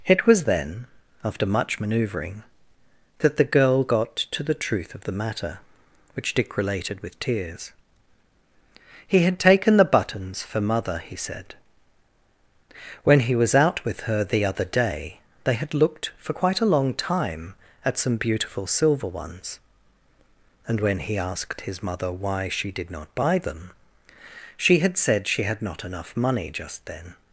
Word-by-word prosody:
It 185 0 +6
was 230 -6 +7
then, 90 - -2 0.4
after - - -2
much 110 +5 0
manoeuvring, 110 -1 -3 0.8
that 150 -1 +2
the 150 - +7
girl 135 -2 +4
got 115 -2 0
to - - -2
the 155 +1 -1
truth 110 - -4
of - - -15
the - - -5
matter, 110 +3 -6 0.6
which - - -3
Dick - - -1
related 100 -1 -3
with - - -12
tears. 95 -9 -4 1.4
He 190 - +5
had 180 +1 +2
taken 195 +4 +7
the 195 - +9
buttons 95 - 0
for - - -4
mother, 105 -6 -2
he - - -13
said. - - -8 1.5
When 145 -1 +8
he 125 +1 +1
was 115 -1 +3
out 150 +6 +4
with - - -4
her 110 -2 -1
the 105 +1 0
other 95 -2 -1
day - - -2 0.2
they 130 - +2
had 150 +7 -5
looked 155 +1 +1
for 155 - -6
quite 185 +5 0
a 220 -3 +4
long 135 -4 +3
time 95 - -3 0.3
at 130 0 -1
some 125 -2 +1
beautiful 110 -3 -2
silver 150 +1 +2
ones, 85 +1 -10 1.1
and 115 -1 -1
when 100 -2 +1
he 105 -1 -4
asked 90 -1 -5
his 95 0 -9
mother 90 -1 -4
why 95 +1 -4
she 100 +2 -3
did 90 -1 -8
not 75 -4 -13
buy 175 +4 +2
them, 90 - -8 0.8
she 180 -1 +6
had 190 +2 +1
said 105 - +2
she - - +1
had 110 +1 -3
not 105 -3 -7
enough 90 -2 -10
money 125 +1 -1
just - - -9
then. 90 +3 -13
110 Hz, 160 wpm, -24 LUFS, 95-145 Hz, 1.5 s, the